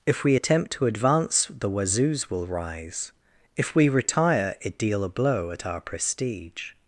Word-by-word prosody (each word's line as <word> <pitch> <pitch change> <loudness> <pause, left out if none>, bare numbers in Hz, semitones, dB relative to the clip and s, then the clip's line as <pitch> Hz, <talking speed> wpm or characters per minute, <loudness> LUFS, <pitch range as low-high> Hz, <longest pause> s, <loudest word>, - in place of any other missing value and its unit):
If 150 - +1
we 140 -2 +5
attempt 155 +5 +2
to 130 - 0
advance 130 +9 +3
the 100 - -5
Wazoos 110 +9 0
will 90 -1 -4
rise. 85 -2 -7 0.5
If - - -2
we 150 -3 +7
retire 135 - +2
it - - -8
deal 105 -3 -1
a 95 - -3
blow 120 -4 -1
at 85 - -10
our - - -5
prestige." 95 -10 -5
115 Hz, 165 wpm, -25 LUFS, 90-140 Hz, 0.5 s, we